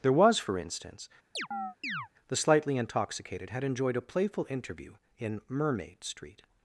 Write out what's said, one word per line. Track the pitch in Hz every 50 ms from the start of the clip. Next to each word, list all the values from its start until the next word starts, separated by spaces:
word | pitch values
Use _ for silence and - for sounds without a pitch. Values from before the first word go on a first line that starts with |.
There | - 131 135
was, | 151 196 233 220 -
for | - - 98
instance, | 90 78 82 - - - - - - - - - - _ _ _ 1077 - 988 807 784 784 762 740 _ - - 1077 1077 1047 - _ _ _
the | - 131
slightly | - - - 156 151 147 143 139
intoxicated | 127 117 110 - 120 101 - - - 107 - - 92 95 92
had | 107 127 135
enjoyed | 139 131 120 135 127 120
a | 123
playful | 123 - - 185 196 208 - 190 160
interview | - 139 131 - - 90 78 - - - - _ _ _
in | _ 120 107 107 104 _
Mermaid | - 127 139 151 151 131 101 80 80 87 _ -
Street. | - - - - 73 - - _ _ _ _